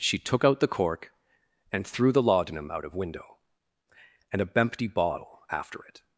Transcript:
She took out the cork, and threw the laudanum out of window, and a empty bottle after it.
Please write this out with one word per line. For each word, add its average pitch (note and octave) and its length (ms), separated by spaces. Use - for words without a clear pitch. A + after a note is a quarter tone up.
She - 160
took - 260
out C#3 180
the C3 60
cork, - 440
and G2 120
threw B2+ 280
the C3+ 100
laudanum E2 480
out D#2 140
of D2+ 100
window, F2+ 440
and G2 100
a F#2 140
empty A#2 320
bottle E2+ 540
after - 320
it. - 200